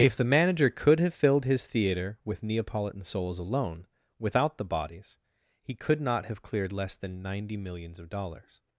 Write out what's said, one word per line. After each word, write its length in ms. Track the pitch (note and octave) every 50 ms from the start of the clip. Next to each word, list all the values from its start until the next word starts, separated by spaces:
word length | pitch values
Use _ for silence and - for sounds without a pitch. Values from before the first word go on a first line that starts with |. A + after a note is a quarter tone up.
| A#2+
If 120 | C3 -
the 100 | - B2
manager 460 | A#2+ C3+ D3+ E3+ F#3 F3+ D#3+ D3 B2+
could 280 | - - - C#3+ D#3 D#3+
have 140 | F3 F3 -
filled 320 | - - C#3 C#3 C#3+ B2+
his 220 | C3 C3+ B2+ -
theatre 500 | - - A#2 G#2 F#2+ F#2 F2+ F2+ G2 G#2+ _ _
with 180 | A2 G#2 -
Neapolitan 640 | - G#2+ A2 A2+ A2 - - G#2+ G#2 G2+ - G2 F2+
souls 340 | - - G2 F2+ F2+ F2 F2
alone, 480 | F2 F#2 A2+ C#3+ B2+ F2 E2 E2 E2+ _ _ _ _ _ _ _
without 380 | A2 G#2 - B2 C#3+ D#3 _
the 80 | - G#2
bodies, 540 | F2 E2+ D#2 D#2 D2+ E2+ F2+ - - - _ _ _ _ _ _ _ _ _
he 120 | _ - B2
could 260 | _ - - D3+ D3+
not 240 | D3 B2+ A#2+ A2 -
have 180 | - A2 -
cleared 300 | - - - G#2 G2 F#2
less 240 | G2 G2 G2 F#2+ -
than 260 | _ - F#2 F#2 F#2
ninety 360 | F#2+ F#2+ G2 G2+ G#2+ G#2 G#2+ G#2
millions 420 | F#2+ F#2 F2+ F2 E2+ E2+ E2 -
of 80 | E2+ E2
dollars. 540 | - G2+ G2 F2 D#2 B1 - _ - _ _ _ _